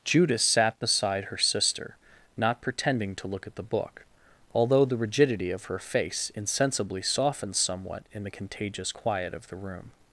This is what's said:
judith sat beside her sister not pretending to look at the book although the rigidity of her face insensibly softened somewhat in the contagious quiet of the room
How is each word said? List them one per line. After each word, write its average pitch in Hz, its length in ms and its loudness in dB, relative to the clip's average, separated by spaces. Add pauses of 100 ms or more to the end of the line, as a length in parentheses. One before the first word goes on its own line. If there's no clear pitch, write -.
judith 147 380 4
sat - 380 4
beside 98 460 0
her 95 120 -10
sister - 580 0 (420)
not 113 240 2
pretending 117 540 -2
to - 120 -10
look 95 200 -6
at - 80 -16
the 101 80 -10
book - 420 -4 (480)
although 131 320 6
the 127 120 0
rigidity 110 540 2
of 92 140 -6
her 92 140 -6
face - 560 -2
insensibly 104 680 -2
softened 127 540 -2
somewhat 92 480 -2 (100)
in 104 100 -8
the 98 80 -6
contagious 98 640 -6
quiet 92 440 -2
of - 140 -12
the 90 80 -10
room 95 360 -10 (200)